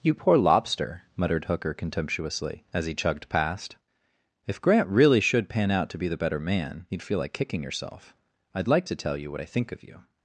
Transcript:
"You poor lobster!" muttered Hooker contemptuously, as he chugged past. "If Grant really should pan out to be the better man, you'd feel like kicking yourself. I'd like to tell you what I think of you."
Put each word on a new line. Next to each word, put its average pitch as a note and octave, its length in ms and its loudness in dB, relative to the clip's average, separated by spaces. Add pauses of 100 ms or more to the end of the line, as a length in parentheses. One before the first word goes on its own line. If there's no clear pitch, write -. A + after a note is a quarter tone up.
"You D#3 120 4
poor F3+ 200 4
lobster!" F2 680 2 (120)
muttered E2+ 300 0
Hooker E2 300 -2
contemptuously, D#2 960 -6
as E2 140 -2
he D#2+ 80 -4
chugged D2+ 340 -2
past. D#2+ 460 -2 (720)
"If - 120 -6
Grant F#3+ 300 4
really B2 300 8
should G#2+ 280 0
pan G#2 220 -2
out F#2+ 220 0
to F#2 60 -10
be F2 100 -4
the E2 100 -2
better D#2 220 -2
man, E2+ 480 -4
you'd F2 140 -8
feel G2+ 160 -4
like C#2+ 160 -4
kicking - 280 -6
yourself. - 520 -12 (400)
I'd F#2+ 140 -2
like F3 180 2
to F2 120 -6
tell D2 220 -4
you D2 140 -8
what D2 100 -8
I D2+ 60 -8
think - 260 -4
of - 120 -14
you." - 180 -20 (240)